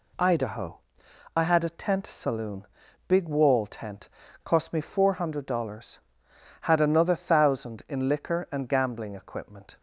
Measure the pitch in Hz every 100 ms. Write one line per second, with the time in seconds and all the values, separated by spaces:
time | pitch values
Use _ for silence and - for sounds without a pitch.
0 | _ - 180 165 123 98 87 - _ _
1 | - - - - 165 170 160 - - 196
2 | - - 143 113 107 98 - _ - _
3 | _ 190 165 151 151 123 104 - 107 101
4 | - - - - - 165 - 165 - -
5 | 196 185 165 147 135 120 110 107 - -
6 | _ _ _ - - - - 156 151 156
7 | 170 170 - 156 151 131 123 113 - 135
8 | 131 147 - 170 - 139 127 131 131 117
9 | 107 98 - 110 - 101 - -